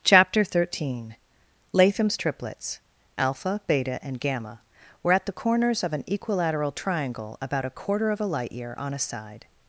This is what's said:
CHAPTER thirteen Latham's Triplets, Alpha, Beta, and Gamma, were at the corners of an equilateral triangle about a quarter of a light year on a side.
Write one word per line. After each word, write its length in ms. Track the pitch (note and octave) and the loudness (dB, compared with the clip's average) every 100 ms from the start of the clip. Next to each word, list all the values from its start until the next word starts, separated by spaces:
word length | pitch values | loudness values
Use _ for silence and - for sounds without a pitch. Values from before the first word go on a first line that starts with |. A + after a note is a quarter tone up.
CHAPTER 400 | - F#3+ F#3+ A3 | 8 8 8 2
thirteen 720 | G3+ F3 F3 - D3 B2 A2+ - _ _ _ _ _ | 2 2 0 -2 -4 -4 -8 -16 _ _ _ _ _
Latham's 440 | F#3 F#3+ G3+ G#3+ - | 6 6 6 0 0
Triplets, 640 | E3 - A#2 - - - _ _ _ - | -2 -4 -10 -8 -12 -12 _ _ _ -2
Alpha, 420 | C3+ C3+ F#3 G#3 - | -2 0 -2 -2 0
Beta, 320 | C#3+ C3 B2+ | 0 2 -4
and 180 | C#3+ B2+ | -6 -4
Gamma, 420 | C#3+ C3 A2 A2 _ _ - - | -2 -2 -6 -14 _ _ -20 -4
were 100 | F3 | 2
at 140 | F#3 - | 2 0
the 40 | |
corners 540 | - A3+ A#3 A#3+ A#3 | -4 0 2 2 0
of 80 | E3+ | -2
an 120 | D3+ - | -4 -4
equilateral 640 | G3+ - F#3+ E3 D#3 D3 | -4 -2 0 0 0 -2
triangle 640 | - - E3+ C3+ A#2 G#2+ A2+ | -2 -4 -2 -2 -6 -10 -8
about 240 | C3+ C#3+ C3 | -4 -4 -4
a 40 | |
quarter 400 | - - G#3 A3 | -6 -2 0 0
of 80 | G#3 | 0
a 80 | G#3 | -2
light 240 | D3 B2 | -2 -4
year 240 | B2 A#2+ A#2+ | -6 -8 -6
on 160 | C#3 | -6
a 40 | C#3 | -6
side. 460 | - A2+ G#2+ G#2+ - _ | -6 -8 -10 -16 -20 _